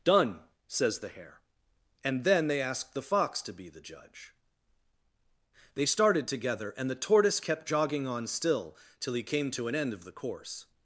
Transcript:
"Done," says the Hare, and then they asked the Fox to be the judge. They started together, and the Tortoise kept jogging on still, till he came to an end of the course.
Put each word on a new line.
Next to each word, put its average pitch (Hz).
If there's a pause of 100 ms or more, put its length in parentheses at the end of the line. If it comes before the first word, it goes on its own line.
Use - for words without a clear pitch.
"Done," 156 (280)
says 113
the 101
Hare, 85 (600)
and 131
then 175
they 143
asked 131
the 135
Fox 190
to 104
be 87
the 78
judge. - (1400)
They 143
started 190
together, 113
and 131
the 131
Tortoise 202
kept -
jogging 147
on 120
still, 113 (240)
till 127
he 120
came 143
to 120
an 120
end 143
of 90
the 90
course. - (200)